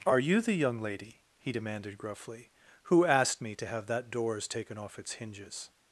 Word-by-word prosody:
"Are 130 Hz, -, +7 dB
you 180 Hz, -, +5 dB
the 230 Hz, -1 st, +2 dB
young 130 Hz, -, +2 dB
lady," 105 Hz, 0 st, -8 dB, 0.2 s
he 130 Hz, -, -5 dB
demanded 105 Hz, -3 st, -6 dB
gruffly, 110 Hz, +2 st, -11 dB, 0.3 s
"who 175 Hz, -1 st, +7 dB
asked 135 Hz, -4 st, +5 dB
me 110 Hz, -3 st, -7 dB
to -, -, -7 dB
have 110 Hz, -2 st, -6 dB
that 120 Hz, 0 st, -2 dB
doors 115 Hz, -3 st, -2 dB
taken 115 Hz, -1 st, -6 dB
off 105 Hz, -1 st, -11 dB
its -, -, -6 dB
hinges?" 105 Hz, -3 st, -11 dB
115 Hz, 195 wpm, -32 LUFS, 105-130 Hz, 0.3 s, Are